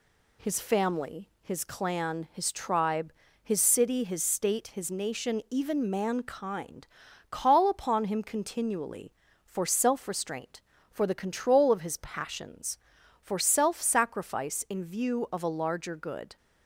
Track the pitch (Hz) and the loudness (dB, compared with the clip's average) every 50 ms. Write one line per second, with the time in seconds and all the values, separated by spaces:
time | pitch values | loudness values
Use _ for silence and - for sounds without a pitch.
0 | _ _ _ _ _ _ _ _ - 214 185 - - - 233 202 190 185 175 160 | _ _ _ _ _ _ _ _ -6 -4 -4 -4 0 2 2 4 4 2 0 -2
1 | 143 127 - 165 202 _ _ _ _ - 190 165 - - - - 196 180 175 170 | -4 -6 -8 -12 -14 _ _ _ _ -6 -6 -6 -6 -10 -6 -4 -2 -2 -2 -2
2 | 165 165 160 165 160 - _ - 180 - - - - - 185 170 160 160 160 160 | -2 -2 -4 -4 -8 -8 _ -6 -6 -6 -6 -6 -2 0 2 2 4 2 2 -2
3 | 160 156 _ _ _ _ _ _ _ - 220 190 - - - 254 240 233 254 254 | -4 -6 _ _ _ _ _ _ _ -2 0 2 4 4 6 4 4 4 2 -2
4 | 233 180 185 160 - - - - - 202 208 226 - - - 202 175 - 185 190 | -2 -2 -2 -2 -2 -2 -2 0 0 0 0 0 -4 -8 -10 -8 -6 -4 -4 -4
5 | 202 220 226 - - 247 233 220 - _ 247 269 277 285 311 294 247 196 190 196 | -2 -4 -4 -4 -2 -2 -2 -2 -4 _ -2 -2 0 0 0 0 0 0 0 0
6 | 202 226 240 247 240 - - - 196 190 202 185 139 - - - - _ _ - | 0 0 -2 -2 -4 -6 -12 -10 -8 -6 -6 -6 -8 -10 -16 -20 -20 _ _ -20
7 | - - - - _ _ - - - 262 277 320 370 403 381 - - 254 226 220 | -20 -20 -20 -20 _ _ -10 0 6 6 8 8 6 4 0 0 0 0 2 2
8 | 220 190 214 220 214 - - 214 196 - - 233 233 226 202 170 143 - - - | 2 0 -2 -2 -4 -4 -6 -6 -6 -4 -4 -4 -2 -2 -2 -4 -6 -6 -8 -12
9 | - - _ _ _ _ _ _ _ _ - 196 180 - - - - 247 269 269 | -14 -16 _ _ _ _ _ _ _ _ -4 -2 0 0 2 4 6 4 4 4
10 | - - 190 - - - 151 127 - _ - - _ _ _ _ _ _ _ - | -2 -6 -6 -6 -6 -6 -8 -10 -12 _ -20 -20 _ _ _ _ _ _ _ 0
11 | 214 185 185 - - 185 165 - - 247 254 277 294 262 226 185 165 170 151 - | 0 0 0 -2 -4 -6 -6 -2 4 6 8 8 8 8 4 2 2 -8 -8 -8
12 | - - - 156 151 - - - - - - - - - - _ _ _ _ _ | -10 -10 -8 -8 -8 -8 -8 -12 -12 -14 -14 -10 -10 -10 -10 _ _ _ _ _
13 | - - _ _ _ - 208 175 - - - 294 285 330 339 - - - - 240 | -20 -20 _ _ _ -4 -2 0 2 2 4 6 4 4 2 0 -2 2 4 4
14 | 233 226 - 208 - - - 113 135 151 - - - _ 196 190 180 170 180 214 | 2 2 -2 -8 -8 -4 -6 -6 -4 -4 -6 -8 -8 _ -6 -8 -6 -6 -4 -4
15 | 247 247 247 240 233 - - 175 175 170 160 156 160 160 170 175 - 175 170 156 | -2 0 0 -2 -2 -4 -4 -2 -2 -2 -2 0 -2 -2 -2 -4 -6 -8 -10 -8
16 | - 165 127 67 58 - - _ _ _ _ _ _ | -8 -8 -8 -8 -10 -12 -18 _ _ _ _ _ _